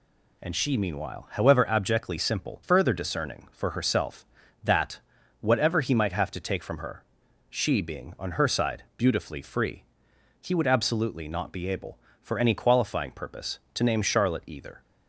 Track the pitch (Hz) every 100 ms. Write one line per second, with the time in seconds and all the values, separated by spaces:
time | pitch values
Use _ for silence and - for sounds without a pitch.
0 | _ _ _ _ - 85 147 127 95 71
1 | 71 50 - - 120 127 113 110 98 110
2 | - 82 - 101 - 52 - 180 156 85
3 | 78 82 76 53 - _ 95 87 - 104
4 | 69 - _ _ _ _ 107 87 76 -
5 | _ _ _ _ 107 113 156 170 131 120
6 | 104 92 95 90 - 95 - 80 73 -
7 | _ _ _ _ _ - - 120 85 71
8 | 65 - 95 87 143 - 73 58 - -
9 | 123 110 - 76 - 120 98 - _ _
10 | _ _ _ _ - 175 143 127 - 113
11 | 110 78 76 82 - 92 90 95 - -
12 | _ _ - 107 120 107 - 123 107 85
13 | 69 - - 55 - - _ - 120 110
14 | 101 117 98 80 - 73 - 50 _ _